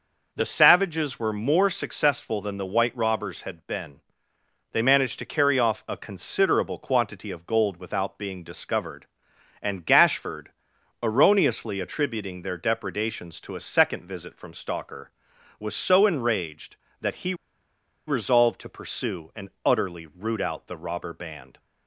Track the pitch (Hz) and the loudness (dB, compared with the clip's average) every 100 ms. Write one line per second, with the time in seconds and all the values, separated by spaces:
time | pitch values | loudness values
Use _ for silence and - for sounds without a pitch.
0 | _ _ _ - 113 - 151 175 190 156 | _ _ _ -4 -4 6 8 8 4 -2
1 | 147 - 110 104 120 165 196 - 139 - | -4 -2 -2 0 2 4 2 0 -6 0
2 | 147 135 - 107 101 98 95 107 120 123 | 0 0 -4 -2 -2 -4 0 2 2 2
3 | 110 110 101 85 98 82 - 101 80 67 | 0 0 -2 -6 -10 -10 -6 -6 -6 -14
4 | _ _ _ _ _ _ _ 113 123 139 | _ _ _ _ _ _ _ 0 4 4
5 | 131 - 120 - 143 135 117 107 - 101 | 2 -4 -4 0 2 4 2 0 -6 -8
6 | - 95 - - 190 127 95 90 - 127 | -8 -10 -6 0 2 2 0 -6 0 0
7 | 113 98 104 85 - 113 104 87 90 101 | 0 -6 -8 -10 0 2 2 -2 -6 -2
8 | 98 _ 101 92 85 85 - 110 87 71 | -4 _ -8 -8 -10 -12 -2 -2 -2 -12
9 | - _ _ _ _ _ 104 98 82 139 | -20 _ _ _ _ _ -6 -4 2 4
10 | 170 - 92 78 76 _ _ _ _ _ | 4 2 -8 -10 -14 _ _ _ _ _
11 | 113 110 170 208 147 - 113 98 90 - | 0 6 6 6 2 0 -4 -6 -6 -2
12 | 143 113 98 90 92 90 113 113 98 98 | -2 -2 -6 -8 -6 -4 -2 -2 -4 -4
13 | 113 - 87 - - 90 - - 156 98 | -4 -6 -10 -12 -10 -8 -2 2 2 0
14 | 87 92 85 - 85 82 - 85 - 71 | -8 -10 -10 -14 -14 -10 -6 -6 -6 -14
15 | 69 _ _ _ _ _ 107 - - 185 | -14 _ _ _ _ _ -6 -4 2 4
16 | 208 156 117 107 82 76 - - _ _ | 4 2 0 0 -4 -10 -18 -20 _ _
17 | 104 - 185 185 _ _ _ _ _ _ | -4 -4 -6 -6 _ _ _ _ _ _
18 | - 131 107 123 120 - - - - - | -4 -2 4 6 4 2 -14 -12 -8 -4
19 | 120 92 78 110 98 _ - 117 95 85 | -4 -4 -8 -12 -14 _ 2 2 0 -6
20 | 80 82 110 107 90 78 _ 85 85 85 | -12 -6 -4 -2 -2 -4 _ -8 -4 -4
21 | 85 80 82 76 65 - _ _ | -6 -8 -10 -10 -16 -20 _ _